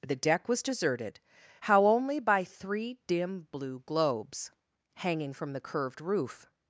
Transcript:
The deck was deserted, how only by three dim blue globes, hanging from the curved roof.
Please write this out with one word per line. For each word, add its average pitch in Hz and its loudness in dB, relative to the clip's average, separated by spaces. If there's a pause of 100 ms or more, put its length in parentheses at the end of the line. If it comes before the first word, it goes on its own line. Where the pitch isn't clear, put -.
The 135 -2
deck 156 2
was 233 0
deserted, 131 -2 (420)
how 202 6
only 262 2
by 208 2
three 214 -8
dim 180 -2
blue 135 -8
globes, 147 0 (440)
hanging 156 -4
from 143 -8
the 135 -6
curved 135 -4
roof. 160 -4 (240)